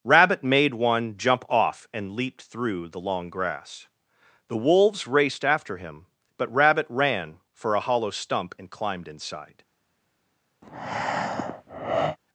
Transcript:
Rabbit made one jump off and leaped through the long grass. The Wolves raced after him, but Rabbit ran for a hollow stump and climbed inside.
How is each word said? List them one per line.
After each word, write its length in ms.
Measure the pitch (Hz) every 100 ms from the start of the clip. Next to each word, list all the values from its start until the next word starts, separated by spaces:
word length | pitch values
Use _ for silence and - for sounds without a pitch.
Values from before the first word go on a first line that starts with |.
Rabbit 400 | 117 156 185 190
made 300 | 131 135 147
one 420 | 117 120 117 117
jump 300 | 101 123 127 -
off 400 | 123 85 - -
and 200 | 113 98
leaped 280 | 104 127 -
through 480 | - 113 123 90 85
the 100 | 90
long 300 | 92 92 87
grass. 560 | 92 90 76 - - - _ _ _ _ _ _
The 100 | 113
Wolves 480 | 127 185 208 208
raced 400 | 117 139 143 -
after 320 | 139 151 - 90
him, 300 | 87 76 80 _ _ -
but 120 | 120
Rabbit 360 | 120 147 156 -
ran 460 | 117 139 104 78 87 _
for 220 | _ 113
a 40 | 104
hollow 300 | 107 123 107
stump 460 | - - 120 90 -
and 140 | 92
climbed 360 | - 104 92 80
inside. 480 | 78 - 78 73 _ _ _ _ _ _ _ _ _ _ _ - - - - - - - - - - _ - - - - - _